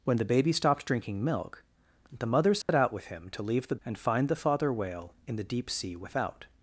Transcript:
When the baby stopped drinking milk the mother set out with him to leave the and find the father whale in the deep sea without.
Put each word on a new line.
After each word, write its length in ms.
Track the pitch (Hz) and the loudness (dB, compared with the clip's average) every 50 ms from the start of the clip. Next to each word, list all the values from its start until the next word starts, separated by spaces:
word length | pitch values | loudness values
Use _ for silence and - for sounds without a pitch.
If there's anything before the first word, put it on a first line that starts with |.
| _ | _
When 140 | - 123 | 2 2
the 80 | 113 113 | 2 4
baby 260 | 101 120 127 135 165 | 4 4 4 6 4
stopped 340 | 160 - - 151 143 - - | 2 4 4 2 2 2 0
drinking 380 | - 135 117 - - 101 98 110 | -2 -2 -2 0 -4 -4 -2 0
milk 400 | 160 151 95 82 - - - _ _ _ _ _ _ _ _ _ - 143 117 | 0 0 -2 -4 -6 -12 -18 _ _ _ _ _ _ _ _ _ -20 -8 -6
the 60 | 120 | -2
mother 280 | 113 120 143 156 196 208 | 2 4 4 6 4 2
set 220 | 202 - - 160 | 2 0 2 4
out 160 | 143 131 - | 4 4 4
with 140 | 110 95 - | 2 -6 -10
him 240 | - 95 82 82 92 | -10 -14 -12 -12 -12
to 120 | - - | -10 -6
leave 260 | 104 104 117 127 123 | -2 0 0 0 0
the 80 | - 131 - - | -2 -6 -6 -4
and 120 | 123 110 | -8 -8
find 300 | - - 120 113 120 139 | -2 0 0 2 2 2
the 80 | 143 160 | 0 0
father 380 | 160 - 156 143 139 156 143 123 | 0 0 0 0 2 0 -2 0
whale 400 | 110 98 92 87 87 85 87 _ _ _ | -2 -4 -4 -6 -8 -12 -14 _ _ _
in 120 | - 113 | -8 -6
the 60 | 107 101 | -6 -4
deep 260 | - 120 120 120 - | -4 -4 -6 -4 -6
sea 260 | - - - 95 87 | -8 -8 -6 -8 -8
without. 520 | 85 95 - - 139 110 87 - - - - _ _ | -10 -12 -6 -4 -4 -4 -4 -6 -12 -20 -20 _ _